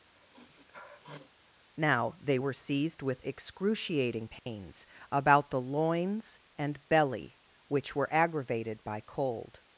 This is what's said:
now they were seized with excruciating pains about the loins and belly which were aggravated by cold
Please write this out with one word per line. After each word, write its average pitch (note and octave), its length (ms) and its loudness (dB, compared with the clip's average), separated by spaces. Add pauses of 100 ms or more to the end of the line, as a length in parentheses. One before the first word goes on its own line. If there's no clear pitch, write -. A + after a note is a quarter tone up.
(1800)
now B2+ 440 2
they C3 180 2
were C3 160 0
seized D3 480 -2
with C3+ 240 -4
excruciating C#3 1040 -2
pains G#2 600 -10 (260)
about C#3+ 380 6
the C3+ 100 0
loins E3 800 -2 (180)
and C#3+ 320 -4
belly C#3 500 2 (280)
which - 280 0
were C#3+ 180 0
aggravated C3 720 0
by G#2+ 180 -6
cold - 600 -6 (160)